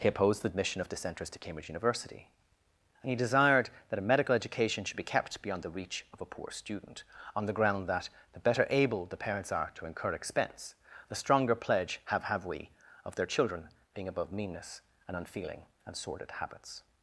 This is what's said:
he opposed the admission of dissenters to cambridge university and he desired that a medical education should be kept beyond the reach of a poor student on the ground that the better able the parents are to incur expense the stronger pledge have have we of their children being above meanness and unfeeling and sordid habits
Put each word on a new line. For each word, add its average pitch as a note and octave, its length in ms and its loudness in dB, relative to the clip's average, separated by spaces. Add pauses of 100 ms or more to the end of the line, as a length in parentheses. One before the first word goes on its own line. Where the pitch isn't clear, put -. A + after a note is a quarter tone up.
he - 60 4
opposed G2+ 340 4
the - 60 0
admission F#2+ 360 0
of F2+ 120 -2
dissenters F2 400 -4
to - 80 -14
cambridge D#2+ 320 -10
university A2 580 -2 (720)
and C3 80 -4
he B2 80 0
desired B2+ 540 6 (180)
that G#2 100 -2
a G2 100 -2
medical C3+ 260 4
education A2 500 0
should - 120 -6
be - 160 -6
kept - 280 0
beyond F#2+ 220 -6
the F2+ 80 -6
reach F2+ 420 -8
of - 80 -20
a - 60 -8
poor - 240 -12
student - 520 -10 (320)
on G#2 120 -2
the G#2 80 0
ground G2+ 340 2
that F2+ 220 -2 (240)
the E2+ 60 -14
better A#2+ 280 6
able A#2+ 380 4
the A2 100 -8
parents G2+ 340 -4
are D#2+ 240 -2
to - 120 -10
incur E2+ 260 -4
expense - 600 -4 (340)
the A2 60 -8
stronger C3 400 4
pledge - 520 0
have - 180 0
have G2 200 -2
we E2+ 240 -6 (380)
of F#2+ 80 -8
their F#2 180 -2
children F2+ 380 0 (240)
being F#2+ 120 -8
above F2 240 -4
meanness F#2+ 520 -8 (260)
and F2+ 80 -6
unfeeling F2 520 -8 (200)
and F2+ 100 -10
sordid - 360 -8
habits - 520 -10 (180)